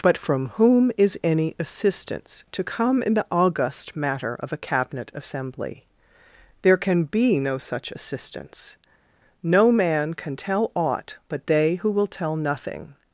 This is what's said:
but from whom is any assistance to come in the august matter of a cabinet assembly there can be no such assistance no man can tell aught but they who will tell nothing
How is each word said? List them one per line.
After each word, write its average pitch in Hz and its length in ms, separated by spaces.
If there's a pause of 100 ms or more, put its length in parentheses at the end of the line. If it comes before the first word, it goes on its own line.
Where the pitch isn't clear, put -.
but 180 140
from 135 360
whom 247 460
is 196 280
any 160 340
assistance - 920
to 185 100
come 247 400
in 220 120
the 214 180
august 170 640
matter 135 460
of 135 100
a 151 40
cabinet 127 580
assembly 131 720 (760)
there 185 160
can 175 280
be 220 340
no 135 180
such - 340
assistance - 840 (640)
no 196 300
man 165 420
can 143 220
tell 196 400
aught 151 400 (120)
but 147 200
they 156 300
who 214 140
will 202 180
tell 160 280
nothing 143 600 (180)